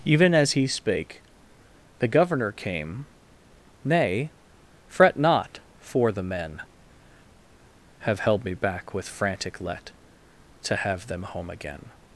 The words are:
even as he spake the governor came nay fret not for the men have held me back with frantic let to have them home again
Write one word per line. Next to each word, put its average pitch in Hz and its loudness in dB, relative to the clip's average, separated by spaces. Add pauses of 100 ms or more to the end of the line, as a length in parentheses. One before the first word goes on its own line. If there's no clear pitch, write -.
even 160 6
as 147 4
he 135 2
spake - -4 (760)
the 127 2
governor 143 2
came 90 -8 (760)
nay 135 2 (560)
fret - 4
not 147 2 (220)
for 120 2
the 98 -4
men 87 -6 (1400)
have 107 0
held 107 2
me 95 -4
back 92 -4
with 95 -6
frantic 95 -6
let 90 -8 (760)
to 107 -2
have 95 -4
them 90 -8
home 87 -10
again 78 -14 (280)